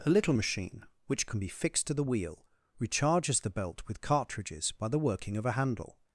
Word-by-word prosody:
A - - +1
little 180 -2 +6
machine, 100 -6 -1 0.2
which - - +1
can 105 - -4
be 95 - -4
fixed 165 - 0
to 150 - 0
the 145 - +2
wheel, 120 -10 -2 0.4
recharges 145 +3 +3
the 110 - -3
belt 95 -4 -6
with 110 - -9
cartridges 105 - 0
by 110 - -4
the 150 - +2
working 105 -7 -1
of 110 - -4
a 125 - +2
handle. 130 -3 -2
120 Hz, 205 wpm, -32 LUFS, 100-145 Hz, 0.4 s, little